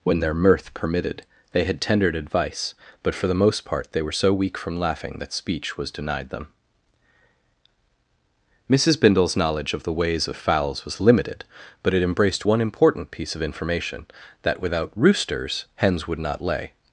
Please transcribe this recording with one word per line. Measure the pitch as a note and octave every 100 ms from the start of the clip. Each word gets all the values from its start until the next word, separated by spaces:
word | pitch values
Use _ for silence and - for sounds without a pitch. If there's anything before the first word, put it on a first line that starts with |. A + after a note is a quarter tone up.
When | - E2+
their | D#2+
mirth | D#2+ F#2+ F2+ -
permitted, | - E2 F2 E2 - - _ _
they | F#2
had | F2 E2
tendered | - G#2 F#2
advice; | D#2+ D2+ F2+ D2+ - - - - _
but | F#2
for | - F#2
the |
most | F2+ G2+ -
part | - C#2+ -
they | D#2+
were | D#2
so | - G2
weak | G2 F#2+ -
from | - E2+
laughing | F2 D2+ - -
that | -
speech | - - D#2 - -
was | C#2
denied | - D2+ C#2 C2+
them. | A#1 - _ _ _ _ _ _ _ _ _ _ _ _ _ _ _ _ _ _ _ _ _ -
Missus | C3+ E3 D3+
Bindle's | A2 F#2+ F2
knowledge | G2 D#2+ D2+ D2
of | -
the | -
ways | D#2+ E2+ E2 -
of | -
fowls | - D#2 D2 C#2
was | F2 -
limited; | G2 A#2+ - - - - - _
but | F#2+
it | F#2
embraced | F2+ F2 G2+ -
one | G2+ A2+
important | A2+ - D#3+ D#3 D2+
piece | - D#2
of | D#2+
information | D#2 - E2 E2+ - - - - - _
that | F2+ -
without | F2+ E2+ D#2
"roosters", | - D#3+ G3+ - C2 C2 - -
hens | - G#2 F2 D#2+
would | D#2
not | D#2 D2
lay. | F2 D2 - _ _